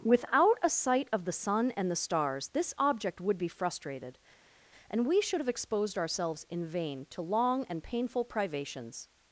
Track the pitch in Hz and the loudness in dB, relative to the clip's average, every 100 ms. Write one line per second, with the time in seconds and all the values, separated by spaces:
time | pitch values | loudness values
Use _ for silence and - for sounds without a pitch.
0 | 220 240 - 262 370 480 339 - 262 254 | 6 4 6 6 6 6 2 2 2 2
1 | - 208 175 - - 208 247 - 185 170 | 2 -2 -2 -2 0 2 0 0 0 0
2 | - 165 143 135 - 285 349 - 277 233 | 0 0 0 -2 -2 -2 -2 0 0 0
3 | - - 180 190 170 - 180 - 151 135 | -4 -2 -2 0 -2 -2 -4 -4 -8 -8
4 | 127 - _ - - - - - - 220 | -10 -16 _ -20 -20 -20 -20 -20 -4 -2
5 | 240 370 403 359 254 240 - 208 208 196 | 2 2 2 -2 -2 -4 -2 -2 0 -2
6 | 165 - 170 156 - 175 165 175 160 135 | -2 -2 -2 -4 -6 -6 -4 -4 -4 -6
7 | 135 - 165 214 247 262 262 165 - 233 | -10 -10 -2 2 2 0 -2 -6 -4 -4
8 | 247 247 240 226 202 143 143 135 117 - | -2 -2 -2 -2 -2 -4 -6 -10 -10 -14
9 | - _ _ | -18 _ _